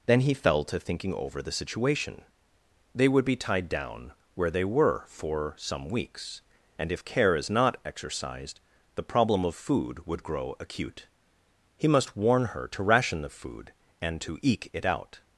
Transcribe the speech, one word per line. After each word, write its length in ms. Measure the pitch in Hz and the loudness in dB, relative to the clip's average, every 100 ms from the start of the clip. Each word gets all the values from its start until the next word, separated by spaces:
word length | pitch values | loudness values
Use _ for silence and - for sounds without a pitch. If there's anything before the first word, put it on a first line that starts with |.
Then 160 | - 123 | 6 4
he 120 | 135 | 4
fell 300 | 135 90 76 | 4 4 2
to 140 | 73 90 | 0 -6
thinking 340 | - 87 95 | -4 -4 -4
over 280 | - 69 69 | -4 -6 -6
the 100 | 67 | -8
situation. 720 | - - 107 127 143 - - - _ _ _ _ _ _ | -8 -6 -2 0 0 -4 -12 -20 _ _ _ _ _ _
They 140 | 120 135 | 2 6
would 180 | 135 | 6
be 100 | 127 | 2
tied 340 | 127 - 95 85 | -2 0 -2 0
down 440 | 78 65 57 62 - _ | -4 -6 -12 -16 -20 _
where 160 | - 85 | -2 0
they 140 | 90 | 0
were 400 | 95 123 143 64 - | 0 2 2 2 -8
for 480 | - 78 78 76 - | -8 -4 -2 -4 -8
some 320 | - 71 69 | -8 -8 -4
weeks, 520 | 113 69 - - - _ _ _ - | -4 -4 -10 -14 -16 _ _ _ -8
and 140 | 80 | -4
if 140 | 90 | -4
care 300 | - - 101 | -4 2 4
is 140 | 80 69 | 4 0
not 280 | 107 127 - | 2 2 0
exercised 760 | - - 73 - 65 64 71 - _ _ _ | -12 -10 -10 -8 -8 -10 -12 -16 _ _ _
the 80 | - | -10
problem 420 | - 123 110 101 | 0 2 4 4
of 100 | 90 | 0
food 500 | - - 131 62 - | -4 0 0 0 -8
would 180 | - 82 | -6 -8
grow 320 | - 73 65 - | -4 -6 -6 -10
acute. 480 | - - 69 - - _ _ _ _ _ _ _ | -12 -8 -8 -10 -20 _ _ _ _ _ _ _
He 100 | 156 | 4
must 300 | 143 - 101 | 4 2 0
warn 300 | 107 123 120 | 4 4 2
her 200 | - 62 | -4 -8
to 160 | - | -2
ration 380 | 98 117 131 85 | 4 4 4 -4
the 80 | 71 | -6
food 420 | - - 55 - _ _ _ | -10 -14 -14 -16 _ _ _
and 200 | 82 80 | -4 -4
to 180 | - 78 | -8 -2
eke 280 | 139 110 - | 0 0 -4
it 120 | 85 | -2
out. 340 | 95 82 - - _ | 0 -2 -6 -20 _